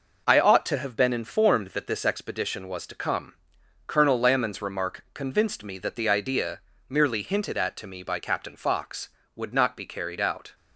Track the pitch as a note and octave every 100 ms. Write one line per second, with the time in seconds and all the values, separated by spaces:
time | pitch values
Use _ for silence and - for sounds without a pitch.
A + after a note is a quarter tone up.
0 | _ _ - C3+ - A#3 - C#3 C#3 A#2
1 | B2 A#2+ A2 - A3 A#2+ F#2 G#2 - A2
2 | A2 - - G#2+ G2+ G#2 F#2 F2+ - -
3 | D#3+ G#2+ C#2 _ _ _ _ _ - D#3
4 | D3 B2 B2 C3 A2+ G2 G2+ G2 F#2 -
5 | _ - C#3 C#3 A3 - G#2 F#2+ G2 -
6 | A2 G#2 G#2 C3 E2+ F2 _ _ _ C#3+
7 | D3 A2 G2 G3+ G3+ G2+ F#2 - G2+ F#2+
8 | F2+ F2+ - F2+ - - D3 G2+ - -
9 | - _ _ - A2 C3 B2+ - G2 -
10 | F2 F2 G2+ D#2+ - _ _